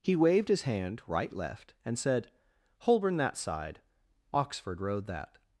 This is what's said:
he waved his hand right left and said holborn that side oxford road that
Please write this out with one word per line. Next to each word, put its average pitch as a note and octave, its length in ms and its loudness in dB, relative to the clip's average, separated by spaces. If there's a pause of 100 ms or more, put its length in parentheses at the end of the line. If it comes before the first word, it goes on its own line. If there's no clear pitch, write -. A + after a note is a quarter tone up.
he F#3 140 2
waved F3 320 6
his G3 160 2
hand G2+ 440 -2
right E2+ 240 -2
left - 420 -8 (120)
and A#2 120 -2
said B2+ 340 -2 (480)
holborn G3 380 2
that C#3 200 0
side D#2 440 -6 (520)
oxford G2 480 -4
road G2+ 260 -2
that E2+ 300 -10 (220)